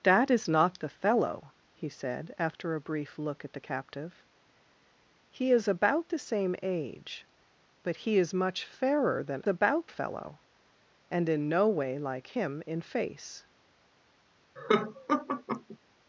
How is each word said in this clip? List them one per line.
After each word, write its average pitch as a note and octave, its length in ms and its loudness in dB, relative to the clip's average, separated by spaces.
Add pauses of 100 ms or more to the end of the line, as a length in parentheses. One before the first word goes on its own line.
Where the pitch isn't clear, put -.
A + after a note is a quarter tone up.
"That G#3 280 6
is A3+ 180 2
not E3 300 4
the D3+ 100 -6
fellow," F3 600 0 (220)
he - 140 -8
said, C#3 520 -6
after E3 340 -4
a D#3 80 -4
brief D3+ 380 -6
look D3+ 260 -6
at - 80 -12
the C#3+ 60 -8
captive. C#3+ 640 -8 (1040)
"He B3+ 220 0
is A#3 160 6
about G#3+ 420 2
the E4+ 80 -2
same G3 460 -2
age, E3 640 -6 (560)
but E3+ 140 -4
he A3 200 2
is F3 160 4
much F#3 320 -2
fairer C4 580 0
than C#3 240 -6
about G#3 420 2
fellow, - 540 -8 (720)
and F3 180 0
in D3+ 200 0
no F#3 200 4
way C#3 300 0
like C3 300 -6
him D#3 360 -4
in E3 160 -4
face." - 640 -8 (2750)